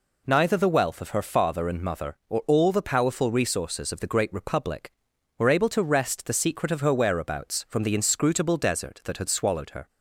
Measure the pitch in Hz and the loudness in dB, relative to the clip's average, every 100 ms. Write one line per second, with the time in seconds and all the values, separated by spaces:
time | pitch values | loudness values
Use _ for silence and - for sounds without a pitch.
0 | _ _ - 139 170 196 190 156 87 - | _ _ 0 2 4 2 4 4 2 -2
1 | 90 107 - 123 87 82 85 85 90 80 | -4 -4 0 2 2 0 -2 -2 -4 -4
2 | 73 - _ 113 - 151 175 196 - 131 | -8 -10 _ -4 2 4 4 2 0 0
3 | 127 - 123 120 123 98 82 - 73 90 | 0 0 0 2 0 -2 -4 -6 -8 -8
4 | 95 113 110 95 - 156 - 76 - _ | -2 0 0 -6 -4 -4 -4 -8 -12 _
5 | _ _ _ _ 117 165 220 - 160 143 | _ _ _ _ 2 4 2 0 2 2
6 | 123 - - - 165 - 160 160 143 127 | 0 -6 -4 -2 -2 -2 -4 0 2 2
7 | 113 85 78 73 - - - 113 107 104 | 2 0 -2 -6 -6 -8 -4 -2 0 0
8 | - - 147 165 165 165 101 82 - - | 0 2 0 2 0 2 0 -2 -6 -12
9 | - 87 95 - 107 85 71 - 69 _ | -10 -6 -4 0 0 0 -4 -12 -14 _